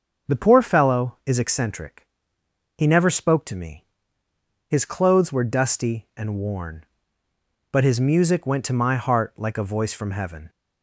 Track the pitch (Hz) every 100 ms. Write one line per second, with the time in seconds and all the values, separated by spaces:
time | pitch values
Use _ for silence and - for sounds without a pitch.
0 | _ _ - 139 202 254 233 170 135 123
1 | 123 - - 123 113 - 113 - 73 -
2 | _ _ _ _ _ _ _ _ 151 165
3 | 180 - - 160 - 92 82 76 _ _
4 | _ _ _ _ _ _ _ 147 - -
5 | 185 185 175 135 120 127 131 - 120 113
6 | _ - 107 101 104 98 82 80 _ _
7 | _ _ _ _ _ _ _ 139 135 117
8 | 135 165 175 175 131 139 123 127 123 127
9 | 123 120 110 - 110 110 98 104 110 -
10 | 104 95 95 80 80 _ _ _